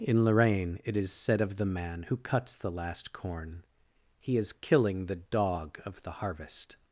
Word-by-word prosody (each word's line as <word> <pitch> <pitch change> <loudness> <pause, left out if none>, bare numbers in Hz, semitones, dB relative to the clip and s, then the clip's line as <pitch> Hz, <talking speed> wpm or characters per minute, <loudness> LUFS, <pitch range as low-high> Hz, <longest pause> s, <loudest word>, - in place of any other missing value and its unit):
In 115 -3 +5
Lorraine 105 -5 +4
it 115 -2 -2
is 95 -2 +2
said 110 +2 +3
of 100 -2 -1
the 105 - 0
man 85 -3 -4
who 130 - 0
cuts 125 0 -2
the 100 - -5
last 85 0 -6
corn, 85 -1 -9 0.5
"He 125 -2 -1
is 110 - +1
killing 100 - +3
the 100 -2 -4
Dog 90 -4 -1
of - - -12
the - - -9
harvest." - - -6
100 Hz, 180 wpm, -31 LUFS, 85-115 Hz, 0.5 s, In